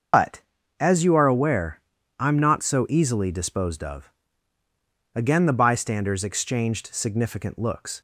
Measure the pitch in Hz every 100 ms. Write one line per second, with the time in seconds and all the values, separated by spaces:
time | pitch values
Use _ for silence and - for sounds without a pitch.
0 | _ 110 80 - _ _ _ _ 160 180
1 | 180 160 143 127 151 113 82 - _ _
2 | _ - 135 147 151 156 - 139 120 151
3 | 143 113 95 90 87 - 90 78 73 69
4 | - _ _ _ _ _ _ _ _ _
5 | _ 117 117 165 170 123 120 120 - 107
6 | 101 95 98 - - 123 113 110 - -
7 | 120 107 117 - 104 - 113 80 - -